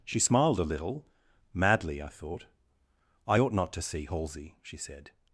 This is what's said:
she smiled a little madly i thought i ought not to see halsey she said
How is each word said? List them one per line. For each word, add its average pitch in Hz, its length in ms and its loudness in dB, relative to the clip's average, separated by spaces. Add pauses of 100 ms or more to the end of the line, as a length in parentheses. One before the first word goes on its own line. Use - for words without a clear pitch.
she - 160 -2
smiled 123 400 4
a 85 60 2
little 80 400 -6 (480)
madly 90 480 2
i 73 60 -10
thought - 400 -12 (800)
i 110 120 6
ought 127 140 4
not 92 220 0
to 87 80 -6
see 76 240 -6
halsey 78 560 -6
she - 160 -16
said 71 340 -16 (220)